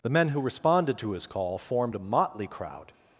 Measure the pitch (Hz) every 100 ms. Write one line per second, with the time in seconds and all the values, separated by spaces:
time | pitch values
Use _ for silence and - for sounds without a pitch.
0 | 120 156 160 143 131 - 160 175 156 120
1 | 107 92 - 98 90 92 - 123 123 107
2 | 95 123 185 104 98 - 85 71 - _
3 | _